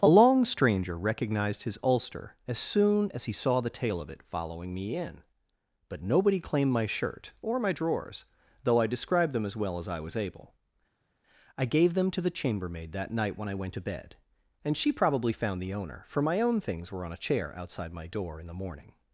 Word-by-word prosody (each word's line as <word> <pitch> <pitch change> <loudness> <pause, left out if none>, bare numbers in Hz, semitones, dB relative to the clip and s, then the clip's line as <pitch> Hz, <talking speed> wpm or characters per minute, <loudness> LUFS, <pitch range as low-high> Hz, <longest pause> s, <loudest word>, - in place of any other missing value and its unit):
A - - +10
long 245 - +10
stranger 100 - +2
recognized 105 +1 -1
his 110 -3 -4
ulster 130 -3 0
as 125 -2 -2
soon 205 - +4
as 120 - -2
he 110 - -3
saw 125 +4 +2
the 120 - -2
tail - - -2
of - - -11
it - - -14
following 85 +2 -7
me 95 +3 -4
in, - - -6 0.7
but - - -9
nobody 185 - +4
claimed 140 -5 +1
my 115 -3 +2
shirt - - -4
or 235 +3 0
my 205 -5 +2
drawers, 165 -1 -3 0.4
though 120 -1 +5
I 115 - +4
described 160 +8 +2
them 115 -5 -1
as 100 - -5
well 100 -5 -2
as 85 - -7
I 85 -3 -4
was 80 +1 -8
able. 105 -5 -6 1.0
I 130 - +1
gave 165 +7 +4
them 190 0 +3
to 185 - -2
the 180 - +2
chambermaid 90 - -4
that 95 +4 -5
night 110 -4 -1
when 105 0 -6
I 100 - -4
went 95 -1 -6
to - - -6
bed, - - -8 0.5
and 150 +1 +1
she 295 - +4
probably 130 - +2
found 100 -6 -3
the 95 +1 -5
owner, 95 -11 -7
for 145 - -2
my 165 +8 +2
own 235 -1 +3
things 85 - -6
were 90 -2 -6
on 85 - -8
a - - -13
chair - - -1
outside 90 -1 -8
my 80 -1 -10
door 85 -5 -6
in 85 - -13
the 90 +3 -10
morning. 90 -7 -10
110 Hz, 215 wpm, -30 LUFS, -, 1.0 s, A